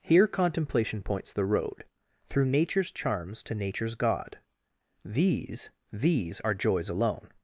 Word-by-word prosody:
Here 180 Hz, +6 st, +7 dB
contemplation 150 Hz, -, 0 dB
points 100 Hz, -1 st, -4 dB
the 100 Hz, -, 0 dB
road 105 Hz, +2 st, -1 dB, 0.4 s
Through 140 Hz, -1 st, +2 dB
nature's 165 Hz, +7 st, +2 dB
charms 100 Hz, +1 st, -3 dB
to 115 Hz, -, -5 dB
nature's 105 Hz, +3 st, -3 dB
God! -, -, -1 dB, 0.7 s
These, 155 Hz, -, 0 dB, 0.2 s
these 115 Hz, -, +1 dB
are -, -, +1 dB
joys -, -, +1 dB
alone! -, -, -1 dB
115 Hz, 130 wpm, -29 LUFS, 105-165 Hz, 0.7 s, Here